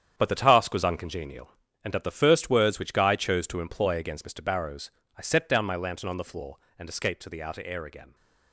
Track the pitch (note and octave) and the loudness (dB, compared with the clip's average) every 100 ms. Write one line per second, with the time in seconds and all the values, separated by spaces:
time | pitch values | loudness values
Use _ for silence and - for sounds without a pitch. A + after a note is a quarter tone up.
0 | _ _ A2 G#2 C3 A#2+ - G2 F2+ F2 | _ _ 0 4 8 6 6 0 0 0
1 | F2 F#2 C#2+ B1 B1+ _ _ _ G#2+ G2 | -6 -8 -10 -14 -18 _ _ _ -6 -4
2 | F2+ - D3 D#3+ - A#2+ G#2+ - G2 - | -4 2 4 4 4 4 4 2 -2 2
3 | G2 G#2 - F#2 - - E2 - G2 E2+ | 4 4 2 0 -2 -6 -8 -2 0 0
4 | D#2+ D2+ - - D#2+ F#2 D#2 C#2+ - _ | -4 -8 -12 -8 -4 -4 -4 -10 -16 _
5 | _ - - D#3+ - A#2+ G#2 F2+ F2+ F2 | _ -16 -2 -2 2 0 0 -4 -4 -6
6 | F#2+ F#2 - E2+ C#2 C#2+ _ _ E2 - | -6 -6 -8 -10 -12 -16 _ _ -14 -6
7 | G#2 F2 - E2 D#2 D#2 F2 F2+ D2+ - | -6 -6 -12 -10 -10 -10 -10 -10 -10 -16
8 | C2+ _ _ _ _ | -20 _ _ _ _